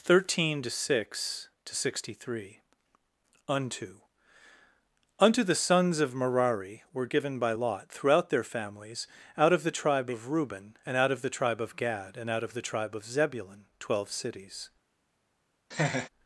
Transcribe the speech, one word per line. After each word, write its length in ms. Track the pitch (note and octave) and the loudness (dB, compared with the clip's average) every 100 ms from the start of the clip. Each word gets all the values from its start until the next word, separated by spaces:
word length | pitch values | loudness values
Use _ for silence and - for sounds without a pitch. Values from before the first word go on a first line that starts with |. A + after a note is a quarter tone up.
Thirteen 600 | - F3+ F#3 - D#3+ D3 | 6 6 6 -2 0 -2
to 80 | A#2+ | -6
six 760 | - - B2+ G#2 - - - - _ | -6 0 0 0 -8 -8 -10 -14 _
to 120 | - | -10
sixty 440 | - C#3 - - G#2+ | -4 -4 -4 -10 -12
three 420 | - A2+ G2 A2 _ _ _ _ _ _ _ _ - | -8 -8 -8 -20 _ _ _ _ _ _ _ _ -2
Unto 500 | C#3 C3 - G2 G2 _ _ _ - - - _ _ _ _ _ - | -2 -2 -8 -12 -14 _ _ _ -20 -20 -20 _ _ _ _ _ 6
Unto 240 | G3+ A3+ | 6 6
the 100 | F#3+ | 2
sons 460 | D#3 - F3+ F3+ D#3 | 0 4 4 4 2
of 160 | C#3+ | 0
Merari 640 | B2+ B2+ B2+ B2+ A2 F#2+ A2 _ | 0 0 4 2 0 -6 -14 _
were 140 | B2+ | -6
given 320 | B2 D3 C#3 C3 | -2 0 -2 -2
by 160 | A#2 | 0
lot, 380 | A2 A#2+ F#2+ - | 0 0 -2 -8
throughout 400 | - C#3 D#3 F3 | -2 4 4 4
their 160 | C3+ | -2
families, 640 | G#2+ A#2+ G#2 G2+ G#2+ A#2 - - - - | -2 -6 -8 -10 -14 -12 -12 -16 -16 2
out 140 | D#3 | 4
of 140 | F3 | 6
the 80 | D#3+ | 2
tribe 360 | - D#3 C#3 B2 | 0 2 2 0
of 200 | A#2 A#2 | -6 -2
Reuben, 480 | D#3+ C3+ G2 G2+ - - | -2 -2 -6 -12 -14 -2
and 100 | B2+ | 2
out 140 | C3+ | 2
of 100 | B2+ | 2
the 80 | B2+ | -2
tribe 320 | - B2 A2 | 0 0 0
of 140 | A2+ | -6
Gad, 400 | - A#2+ G#2+ G2 | -2 -2 -2 -8
and 160 | B2 A#2 | -8 -2
out 140 | A2+ | -2
of 80 | A2+ | -2
the 80 | A#2 | -6
tribe 340 | - A2+ G#2+ | -4 -4 -4
of 100 | G#2+ | -6
Zebulun, 600 | G#2+ B2+ D#3 B2 F#2+ G2+ G2+ _ | -4 0 0 0 -10 -16 -20 _
twelve 280 | - G#2+ G2+ | -2 0 0
cities. 600 | - B2 G2 G2 - - _ _ _ _ _ _ _ _ _ _ - D3 C3 - _ | -6 -8 -10 -16 -16 -16 _ _ _ _ _ _ _ _ _ _ -2 0 0 -6 _